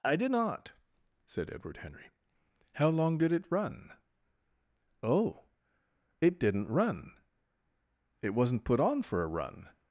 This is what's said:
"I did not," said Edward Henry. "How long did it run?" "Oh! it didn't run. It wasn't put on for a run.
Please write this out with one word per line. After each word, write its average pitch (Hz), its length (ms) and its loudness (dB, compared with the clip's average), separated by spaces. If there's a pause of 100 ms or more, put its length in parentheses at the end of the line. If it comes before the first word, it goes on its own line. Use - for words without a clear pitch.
"I 139 120 2
did 247 160 0
not," 233 440 -2 (520)
said - 260 -6
Edward - 280 -12
Henry. - 300 -16 (640)
"How 151 160 2
long 160 280 2
did 165 160 4
it - 180 -2
run?" 175 420 -4 (1080)
"Oh! 160 420 0 (760)
it 175 180 4
didn't 101 300 0
run. 113 500 -2 (1000)
It 101 100 -4
wasn't 123 340 0
put 120 160 2
on 269 220 2
for 90 220 -2
a 82 40 -2
run. 78 420 -6 (220)